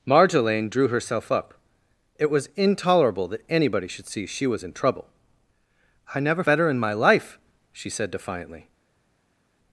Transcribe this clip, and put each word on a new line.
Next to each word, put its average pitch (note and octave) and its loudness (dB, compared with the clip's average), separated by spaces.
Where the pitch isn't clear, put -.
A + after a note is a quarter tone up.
Marjolaine B2 2
drew C3 0
herself A#2 -4
up. A#2 -4
It D3+ -2
was C#3+ -2
intolerable F3 2
that G2 -10
anybody A2+ 0
should - -14
see G#2 -8
she C3+ -6
was G#2+ -4
in F2 -12
trouble. - -2
"I C#3 -4
never D#3+ 2
better D3+ 4
in C3 0
my G#2+ -2
life," D3+ 2
she - -12
said G2+ -6
defiantly. E2+ -10